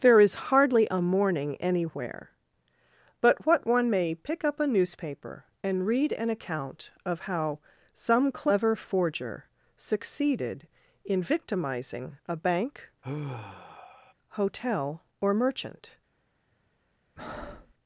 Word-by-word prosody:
There 245 -4 +10
is 205 -2 +5
hardly 265 -5 +6
a 185 - 0
morning 175 -6 +1
anywhere 175 -3 -3 0.9
but 240 +4 +5
what 330 -1 +4
one 240 0 +3
may 175 -6 +1
pick 305 - -5
up 295 0 0
a 300 -1 +1
newspaper 180 - -2 0.2
and 190 -1 -1
read 260 +7 +2
an 230 0 -2
account 155 -10 -6
of 175 -2 -3
how 155 -6 -3 0.3
some 250 +4 +3
clever 225 -4 +2
forger 180 -7 -3 0.3
succeeded 225 - -2 0.4
in 195 -2 0
victimizing 140 - -3
a 170 - -3
bank, 180 - -2 1.4
hotel 195 - -3 0.2
or 200 0 +2
merchant. 255 +5 -2
195 Hz, 105 wpm, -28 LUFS, 170-240 Hz, 1.4 s, There